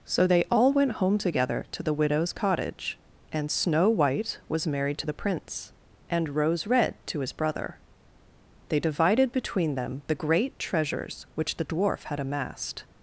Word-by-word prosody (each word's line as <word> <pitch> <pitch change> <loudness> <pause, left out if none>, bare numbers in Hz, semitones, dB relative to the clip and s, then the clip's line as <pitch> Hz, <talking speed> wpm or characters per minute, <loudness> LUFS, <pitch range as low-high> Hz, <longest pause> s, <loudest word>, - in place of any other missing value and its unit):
So 180 - +3
they 175 -1 +5
all 240 +3 +6
went 280 -3 +3
home 195 0 +2
together 165 -11 0
to - - -6
the 155 - +1
widow's 150 +3 +1
cottage, 195 -5 -2 0.3
and 150 -1 -2
Snow 170 +5 +4
white 160 0 +1
was 160 +1 -1
married 140 -1 -1
to - - -4
the 150 - -2
prince, 185 +2 -4 0.4
and 165 -3 0
Rose 155 +4 +1
red 250 +1 +2
to 155 - -3
his 135 -2 -3
brother. 155 -1 -3 0.9
They 150 - +2
divided 170 - +3
between 180 - 0
them 130 +2 -5
the 155 - +1
great 165 - +1
treasures 155 -4 -2
which 155 0 -2
the 165 - -2
dwarf 185 +7 -1
had 145 -1 -5
amassed. 140 0 -4
160 Hz, 165 wpm, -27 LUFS, 150-195 Hz, 0.9 s, all